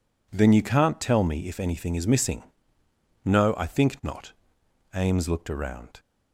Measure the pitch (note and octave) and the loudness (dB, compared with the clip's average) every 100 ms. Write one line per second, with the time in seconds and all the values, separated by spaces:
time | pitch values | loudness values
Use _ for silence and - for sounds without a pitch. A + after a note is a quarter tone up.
0 | _ _ _ F#2+ G#2+ G#2+ G#2 B2+ D#3+ - | _ _ _ 2 6 6 4 0 0 -2
1 | - A#2 F2+ D2+ F2+ - F#2 E2+ F2 E2+ | 0 2 2 -2 -8 -6 -6 -4 -4 -4
2 | F2+ C3 - - - _ _ _ _ _ | 0 0 0 -6 -12 _ _ _ _ _
3 | _ _ - G#2 G#2 - F2+ - C#3 - | _ _ 0 2 2 0 -4 0 0 0
4 | - - - _ _ _ _ _ _ F#2+ | -10 -10 -16 _ _ _ _ _ _ -2
5 | F#2 F#2 D#2+ E2 - C#2+ C#2 B1 A#1+ - | 0 0 0 -4 -6 -8 -8 -10 -18 -20
6 | _ _ _ | _ _ _